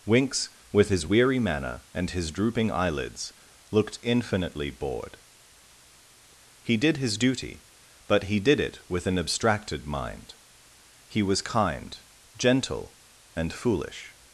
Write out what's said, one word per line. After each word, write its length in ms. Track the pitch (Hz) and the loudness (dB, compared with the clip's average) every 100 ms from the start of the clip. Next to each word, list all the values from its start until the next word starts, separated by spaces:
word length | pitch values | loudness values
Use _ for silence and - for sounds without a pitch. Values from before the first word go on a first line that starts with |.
Winks, 460 | - 117 139 - - - - | 4 4 4 -4 -6 -12 2
with 180 | 104 98 | 4 4
his 160 | 95 | 2
weary 360 | 78 107 127 131 | 4 4 4 2
manner 420 | 104 73 65 62 - | 0 -2 -4 -10 -8
and 180 | - 87 | -4 -4
his 200 | 90 80 | -2 -4
drooping 400 | 78 110 120 110 | -2 -2 0 -2
eyelids, 600 | 78 90 71 62 - - - - - - | 0 -2 -2 -6 -10 -14 -14 -20 -20 0
looked 300 | 107 104 - | 0 0 -4
infinitely 680 | 120 120 113 98 82 73 73 | 0 0 0 -2 -2 -4 -6
bored. 480 | 67 69 60 - - - - - - - - - - - - - - - - | -4 -6 -6 -10 -16 -20 -20 -20 -20 -20 -20 -20 -20 -20 -20 -20 -20 -20 -12
He 160 | - 113 | -2 2
did 200 | 151 147 | 2 2
his 200 | 131 101 | -2 0
duty, 460 | 127 123 58 - - - - - - | 0 0 -8 -14 -20 -20 -20 -20 0
but 160 | 104 | 0
he 160 | 92 104 | 2 2
did 200 | 104 135 | 4 4
it 200 | 76 - - | 2 -6 -6
with 200 | 90 98 | -2 0
an 100 | 92 | 0
abstracted 680 | 82 - 113 107 - 76 73 | 0 0 2 0 -4 -8 -6
mind. 500 | 71 60 52 55 - - - - - - - - | -6 -6 -12 -18 -20 -20 -20 -20 -20 -20 -20 -6
He 140 | 110 | -2
was 200 | 95 95 | 0 0
kind, 560 | - 117 98 67 - - - - - - | 0 0 0 -2 -12 -18 -20 -20 -20 0
gentle, 580 | 123 131 - 57 50 - - - - - | 4 4 0 -6 -8 -18 -20 -20 -12 -4
and 160 | 82 | -4
foolish. 640 | - 123 92 - - - - - | -2 0 0 -4 -12 -18 -20 -20